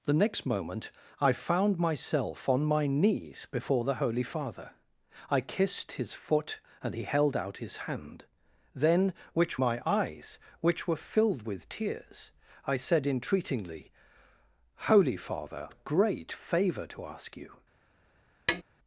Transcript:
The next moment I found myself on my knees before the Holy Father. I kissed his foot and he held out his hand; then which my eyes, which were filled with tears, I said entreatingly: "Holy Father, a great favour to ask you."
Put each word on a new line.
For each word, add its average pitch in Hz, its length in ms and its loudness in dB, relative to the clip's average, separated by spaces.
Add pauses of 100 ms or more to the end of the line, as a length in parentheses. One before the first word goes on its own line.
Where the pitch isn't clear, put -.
The 147 80 4
next 190 340 2
moment 98 420 -2 (300)
I 139 120 6
found 185 460 2
myself 147 720 0
on 135 160 4
my 151 220 2
knees 139 640 0
before 123 320 0
the 127 180 -2
Holy 123 220 0
Father. 135 480 -6 (580)
I 139 120 4
kissed - 520 -2
his 113 220 -6
foot - 440 -2 (220)
and 120 140 -4
he 113 80 -6
held 147 340 2
out 98 240 -4
his - 240 -8
hand; 85 400 -10 (480)
then 175 400 4 (220)
which 165 260 2
my 120 300 2
eyes, 139 540 -2 (220)
which 170 260 0
were 165 160 -2
filled 196 400 0
with 101 240 -6
tears, - 640 -8 (340)
I 139 100 0
said 143 300 2
entreatingly: 123 840 -2 (1000)
"Holy 160 260 8
Father, 76 540 -8
a - 180 -18
great 156 480 0
favour 165 560 -2
to - 160 -12
ask - 320 -12
you." - 240 -16 (1300)